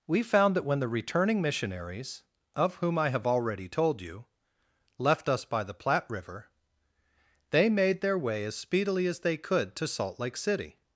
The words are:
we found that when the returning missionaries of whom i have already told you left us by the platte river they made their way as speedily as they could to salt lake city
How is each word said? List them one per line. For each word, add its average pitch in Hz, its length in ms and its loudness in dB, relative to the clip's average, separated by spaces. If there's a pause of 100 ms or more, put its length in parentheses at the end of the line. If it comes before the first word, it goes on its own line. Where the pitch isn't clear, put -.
we 190 160 2
found 202 320 4
that 160 100 0
when 143 140 2
the 131 80 0
returning 180 540 0
missionaries 101 800 -4 (320)
of 180 200 0
whom 170 220 -2
i 156 120 2
have 123 180 -2
already 113 420 0
told 156 320 0
you 90 240 -12 (720)
left 147 320 2
us 127 160 0
by 110 180 -2
the 98 100 -8
platte 143 360 -2
river 95 400 -10 (1000)
they 180 180 6
made 190 320 2
their 196 160 0
way 110 280 0
as 107 100 -4
speedily 185 520 0
as 175 120 -4
they 165 180 0
could 139 380 0
to 160 120 -4
salt 98 320 -4
lake 123 180 -4
city 127 400 -4 (180)